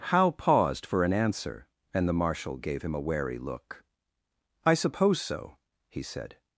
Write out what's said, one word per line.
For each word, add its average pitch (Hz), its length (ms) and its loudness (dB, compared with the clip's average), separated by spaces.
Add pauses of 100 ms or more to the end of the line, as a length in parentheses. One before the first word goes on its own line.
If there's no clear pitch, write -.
Hal 180 260 4
paused 101 540 2
for 92 180 2
an 90 100 4
answer, 98 540 -2 (260)
and 90 140 2
the 87 60 2
marshal 82 440 -2
gave 69 260 -6
him 80 140 -4
a 73 60 -4
wary 71 360 -2
look. 64 480 -12 (800)
"I 165 80 6
suppose 175 480 2
so," - 360 -10 (320)
he - 140 -8
said. - 360 -12 (180)